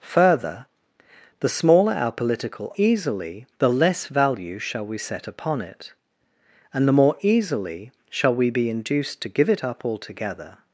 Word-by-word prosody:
Further, 175 -5 +3 0.7
the - - 0
smaller 175 +6 +5
our 120 -1 -1
political 120 0 -4
easily, 140 - -1
the 130 - +4
less 165 +9 +2
value 130 - 0
shall 105 +1 -5
we 110 +1 -7
set - - -8
upon - - -4
it, - - -15 0.8
and 135 +1 +2
the 135 - +5
more 140 +1 +5
easily 140 - -1 0.2
shall 130 -3 +2
we 125 0 +2
be 120 -1 -1
induced 125 +6 -3
to - - -5
give 145 - +2
it 210 -8 +1
up 125 -2 -6
altogether. 115 -4 -7
130 Hz, 150 wpm, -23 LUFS, 115-165 Hz, 0.8 s, smaller